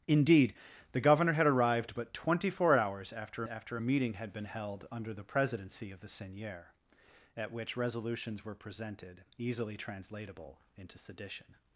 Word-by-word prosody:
Indeed, 150 - +7 0.4
the 125 - -1
Governor 160 +4 +7
had 160 0 +5
arrived 120 -4 +3
but 120 -1 -7
twenty 175 +4 +1
four 175 -3 +6
hours 100 -1 -2
after 110 +1 -8
after 110 +1 -8
a 115 - -4
meeting 125 -2 +1
had 105 0 -9
been 105 -1 -8
held 105 -2 -8
under 110 -1 -7
the 105 0 -13
presidency 115 -4 -2
of 95 -1 -16
the 105 - -14
Seigneur, 100 -3 -9 0.6
at 110 0 -6
which 115 0 -6
resolutions 115 -3 -4
were 105 -2 -10
presented 100 -4 -11
easily 120 -3 -4
translatable 100 -8 -11 0.2
into - - -15
sedition. - - -12
115 Hz, 160 wpm, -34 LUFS, 105-125 Hz, 0.6 s, Indeed